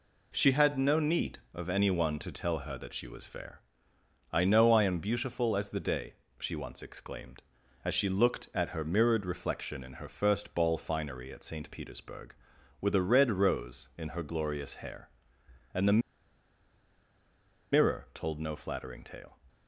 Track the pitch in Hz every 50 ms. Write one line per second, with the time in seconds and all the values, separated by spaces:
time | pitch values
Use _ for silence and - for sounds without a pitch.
0 | _ _ _ _ _ _ - - - 135 127 147 147 143 127 131 135 139 147 160
1 | 151 151 170 170 95 - - - _ _ - 90 85 87 90 98 101 101 92 85
2 | 85 78 76 73 - 92 78 - - 87 82 76 71 73 69 64 69 62 - -
3 | - 60 57 55 50 - - - - - - - _ _ _ _ _ _ _ _
4 | _ _ _ _ _ _ - 82 90 95 104 113 117 117 113 110 104 95 90 85
5 | 78 104 120 120 - 127 - - 123 117 104 98 101 - - 98 80 92 82 71
6 | 60 60 - _ _ _ _ _ - - 85 76 69 62 62 - 73 69 - -
7 | _ - 69 60 58 64 64 - _ _ _ _ _ _ _ _ _ 90 - -
8 | - 98 95 95 117 123 123 - - - - 98 87 80 - 82 76 78 87 107
9 | 117 120 117 110 98 90 82 - - 87 76 - - - - 67 64 65 65 -
10 | 76 71 - - 101 104 101 - - - _ 87 85 82 82 78 - - 80 80
11 | 78 71 65 62 64 65 67 58 - - 82 80 71 - - - 71 57 58 -
12 | _ - 52 50 55 62 - _ _ _ _ - - _ - _ - 101 90 95
13 | 92 92 117 131 139 127 104 92 98 95 80 64 60 62 - - - - _ -
14 | 82 76 76 85 80 73 82 80 78 76 73 73 71 - - - - 65 50 50
15 | - _ _ _ _ _ _ _ _ - - - _ _ - 92 98 101 101 110
16 | - _ _ _ _ _ _ _ _ _ _ _ _ _ _ _ _ _ _ _
17 | _ _ _ _ _ _ _ _ _ _ _ _ _ _ 139 151 139 90 65 52
18 | - - _ - - 82 78 76 78 78 78 - - 78 71 65 - 65 62 57
19 | - - - 57 50 50 - _ _ - _ _ _